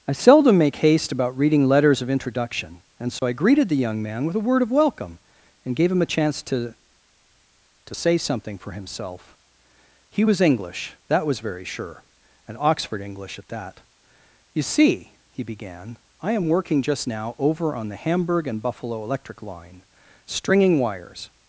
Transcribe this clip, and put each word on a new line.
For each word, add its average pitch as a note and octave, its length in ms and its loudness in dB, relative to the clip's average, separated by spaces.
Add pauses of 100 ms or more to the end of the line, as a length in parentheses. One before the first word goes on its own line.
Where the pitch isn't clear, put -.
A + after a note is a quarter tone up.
I C#3+ 60 -2
seldom C4 440 8
make D3+ 200 4
haste D#3 340 2
about B2+ 260 -2
reading D3 300 4
letters C#3+ 340 6
of B2 80 -6
introduction, A#2+ 720 -6 (200)
and A#2+ 140 -6
so - 140 -2
I B2 60 -2
greeted A3 360 4
the D#3+ 60 0
young A2+ 260 0
man G#2+ 240 -4
with E3 100 -4
a G#3 100 -2
word B3+ 180 2
of A3 80 -2
welcome, B3 480 0 (440)
and B2 120 -4
gave E3+ 160 2
him F3+ 100 2
a E3 60 2
chance D3+ 360 0
to A#2+ 300 -6 (1120)
to - 100 -14
say E3+ 240 0
something A2 400 -6
for - 140 -12
himself. F2+ 680 -12 (720)
He G#3+ 160 0
was G#3 180 2
English, A2 540 0 (140)
that E3 180 0
was C3 120 -2
very F#2+ 260 -8
sure E2+ 380 -12 (460)
and A2 120 -12
Oxford D3 400 -2
English G2 380 -12
at G2 100 -20
that. G2 320 -12 (720)
"You D3+ 100 -2
see," C#3+ 520 0 (180)
he C3 100 -8
began, G#2 540 -12 (240)
"I F3+ 100 -4
am G#3 160 0
working D#3+ 340 2
just C3+ 280 -4
now A2+ 320 -6
over D#3 360 0
on A2 140 -6
the G2+ 60 -8
Hamburg E3+ 500 -2
and A2 160 -6
Buffalo A#2 420 -6
Electric A2+ 380 -8
Line, F2+ 420 -14 (440)
stringing F#3 520 2
wires. G2 520 -6 (180)